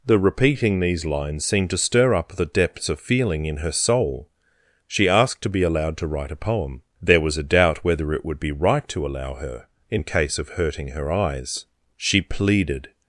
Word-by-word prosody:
The 110 - +5
repeating 110 +1 +2
these 90 -2 -1
lines 75 0 -3
seemed 95 -4 +1
to 95 - -1
stir 120 +6 +4
up 85 - -2
the - - -2
depths - - 0
of - - -4
feeling 115 -12 0
in 75 -1 -5
her 80 +1 -4
soul. - - +1 0.6
She 95 -3 +3
asked 115 +7 +4
to - - -3
be 95 -2 -1
allowed 80 -2 0
to 85 - -4
write 75 -1 -6
a 75 - -9
poem; 90 - -4 0.2
there 85 - +7
was 80 -1 -1
a 80 - -4
doubt 85 +1 +4
whether 80 -3 0
it - - -4
would 80 -2 -7
be 75 -2 -4
right 140 - +1
to 70 - -4
allow 65 -1 -7
her, 65 - -11 0.2
in - - -2
case - - 0
of - - -7
hurting 70 -2 -4
her 75 +1 -5
eyes. 70 -11 -3 0.3
She 100 -1 +3
pleaded 95 -8 -1
85 Hz, 200 wpm, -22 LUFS, 75-100 Hz, 0.6 s, there